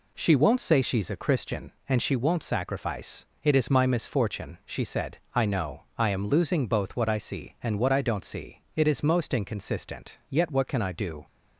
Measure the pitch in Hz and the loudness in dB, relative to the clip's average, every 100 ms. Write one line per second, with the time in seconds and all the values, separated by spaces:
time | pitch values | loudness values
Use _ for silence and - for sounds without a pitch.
0 | _ - - 139 147 247 - 139 127 120 | _ -2 4 6 6 4 4 2 4 0
1 | 95 101 - 131 - 78 80 _ - 127 | 0 -2 0 0 0 -6 -8 _ -2 0
2 | - 127 131 175 - 98 90 95 87 64 | 2 0 2 0 0 -2 -2 -4 -4 -4
3 | - - - _ 147 135 - 131 131 120 | -6 -8 -10 _ 2 4 4 2 4 0
4 | - 143 113 - 82 87 - - 117 113 | 0 0 0 -2 -10 -12 -8 -4 -2 -2
5 | 76 - _ 123 110 98 76 - _ - | -4 -10 _ 0 2 0 -2 -8 _ -2
6 | 110 98 104 147 165 170 113 107 98 - | 0 0 2 2 2 0 0 0 0 -2
7 | 110 107 - 90 - _ 117 104 127 139 | -2 -2 -4 -6 -10 _ -2 0 2 2
8 | 123 101 - 90 - - _ - 151 143 | 0 -2 -4 -8 -10 -18 _ 0 0 2
9 | 147 175 - 123 98 104 - 101 - - | 2 2 0 -2 -2 -4 -2 -4 -4 -12
10 | - - _ 135 170 135 131 127 95 85 | -12 -20 _ -2 0 0 0 0 -2 -2
11 | 95 78 - _ _ | -4 -4 -14 _ _